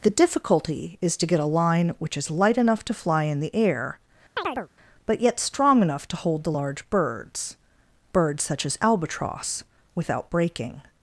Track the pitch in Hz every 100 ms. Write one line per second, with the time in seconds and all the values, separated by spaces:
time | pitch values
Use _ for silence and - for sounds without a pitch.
0 | 214 - 339 311 - 165 - 143 165 -
1 | 165 - 160 170 151 160 170 170 170 -
2 | 160 143 139 156 202 240 233 220 - 214
3 | 180 156 151 143 151 - 214 123 123 -
4 | _ _ _ - 381 254 175 _ _ _
5 | - 220 240 - - - 277 262 175 143
6 | - - 175 156 160 151 143 139 - 202
7 | 143 113 - - - - _ _ _ _
8 | _ 180 160 147 - 143 143 - 220 220
9 | 156 - - - - - - _ _ -
10 | 165 120 - 170 170 - 95 139 - _